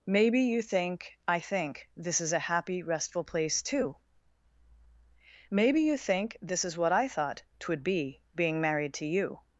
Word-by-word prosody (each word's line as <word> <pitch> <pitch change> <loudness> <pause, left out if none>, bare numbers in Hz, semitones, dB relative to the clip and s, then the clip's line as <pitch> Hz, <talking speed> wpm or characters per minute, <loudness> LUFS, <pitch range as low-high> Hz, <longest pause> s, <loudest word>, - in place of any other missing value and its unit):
Maybe 220 +6 +5
you 235 -2 +2
think 180 -4 -2
I 175 0 +3
think 165 -4 -4
this 170 0 +1
is 165 0 0
a 165 - 0
happy, 175 +2 0
restful 170 +1 -2
place, 155 -1 0
too! 260 - -1 1.5
Maybe 240 +10 +5
you 305 -2 +3
think 205 -3 -1
this 180 0 0
is 175 -2 -5
what 170 0 +3
I 250 +8 +4
thought 150 - -3 0.2
'twould 160 -5 -4
be 155 -8 -2 0.2
being 165 -2 +1
married 150 -2 +1
to 155 - -5
you! 185 +6 -1
175 Hz, 165 wpm, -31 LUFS, 160-200 Hz, 1.5 s, Maybe